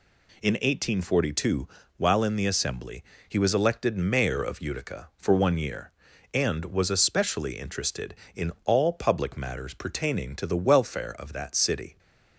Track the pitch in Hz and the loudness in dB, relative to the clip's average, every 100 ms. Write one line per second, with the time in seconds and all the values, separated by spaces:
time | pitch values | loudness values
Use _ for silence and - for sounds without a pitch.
0 | _ _ _ - 104 113 131 - - 101 | _ _ _ -4 -2 0 0 -2 -2 -2
1 | 87 90 82 73 123 76 - - _ _ | 2 2 2 0 0 0 -4 -14 _ _
2 | 87 104 107 107 98 95 73 64 60 57 | 2 4 2 0 0 0 -2 -4 -10 -12
3 | - - _ 104 98 98 107 117 120 104 | -16 -20 _ 2 4 4 2 2 -2 0
4 | 90 127 85 67 57 - 76 64 - - | 0 2 2 0 -4 -6 -6 -8 -8 -14
5 | - _ - 95 95 85 73 55 - _ | -14 _ 4 6 6 2 -2 -6 -14 _
6 | _ - _ 131 131 82 85 95 92 95 | _ -20 _ 0 0 -2 -2 0 0 2
7 | - 190 202 - 73 55 69 - - - | 2 2 -2 -2 -6 -6 -8 -6 -6 -6
8 | - - - - 85 - - 120 156 175 | -12 -14 -16 -6 -6 -4 2 4 2 0
9 | - 87 69 - 65 64 65 - - - | 0 0 -2 -4 -6 -6 -10 -8 -8 -4
10 | 156 117 64 69 85 87 101 143 - - | -2 -2 -4 -6 -2 0 6 6 4 -6
11 | 57 - 71 69 73 - - 76 - _ | -8 -10 -10 -8 -4 0 0 0 -4 _
12 | _ _ _ | _ _ _